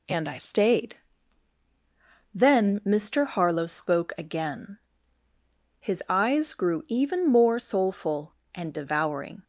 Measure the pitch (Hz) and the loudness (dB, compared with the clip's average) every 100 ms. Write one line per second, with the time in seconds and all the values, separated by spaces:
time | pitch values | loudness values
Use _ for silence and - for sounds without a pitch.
0 | - 175 147 147 - - 214 220 - - | -4 -4 -4 -6 -2 2 4 2 -2 -18
1 | _ _ _ _ _ _ _ _ _ _ | _ _ _ _ _ _ _ _ _ _
2 | _ _ _ 180 262 269 202 202 190 208 | _ _ _ 2 4 6 2 0 0 0
3 | - 285 285 - 175 165 170 - - 170 | 0 -2 -2 2 2 0 -2 -4 0 0
4 | 170 - 156 165 156 135 - 202 _ _ | 0 -10 -8 -6 -6 -8 -14 -18 _ _
5 | _ _ _ _ _ _ _ _ - 180 | _ _ _ _ _ _ _ _ -6 -6
6 | - 185 226 294 302 - 180 165 - 240 | -2 0 2 2 0 0 0 -2 -2 -2
7 | 277 370 339 240 233 233 - 190 190 185 | 0 0 4 6 4 2 0 0 0 -2
8 | 165 151 151 _ _ - 165 156 143 151 | -4 -4 -8 _ _ -10 -8 -8 -4 -2
9 | 156 143 139 - | -2 -4 -10 -14